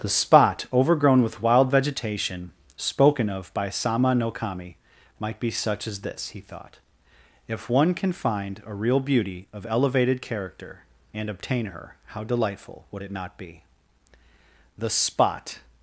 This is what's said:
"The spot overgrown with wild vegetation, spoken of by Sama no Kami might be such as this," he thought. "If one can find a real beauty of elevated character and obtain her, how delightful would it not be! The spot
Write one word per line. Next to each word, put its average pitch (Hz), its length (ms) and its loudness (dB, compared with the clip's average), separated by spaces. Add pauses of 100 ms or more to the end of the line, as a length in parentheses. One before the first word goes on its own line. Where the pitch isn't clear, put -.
"The 104 80 -4
spot - 640 6
overgrown 139 480 6
with 113 220 -2
wild 123 260 6
vegetation, 107 840 -2 (220)
spoken 139 540 2
of 95 240 -8
by 101 160 -2
Sama 120 460 0
no 117 160 0
Kami 90 480 -8 (400)
might 110 200 -6
be 117 120 -2
such 104 340 -4
as 101 160 -8
this," - 280 -8
he 98 120 -14
thought. - 380 -16 (680)
"If 110 220 -6
one 147 240 4
can 185 180 -2
find 101 540 -4
a 107 80 -10
real 113 260 2
beauty 104 540 0
of 101 140 -10
elevated 127 520 2
character 95 680 -8 (280)
and 107 160 -6
obtain 113 380 -4
her, - 380 -14
how - 180 -10
delightful 110 680 -4
would 98 140 -10
it 95 100 -10
not 92 260 -8
be! 87 260 -16 (1120)
The 110 120 -4
spot - 720 -2 (240)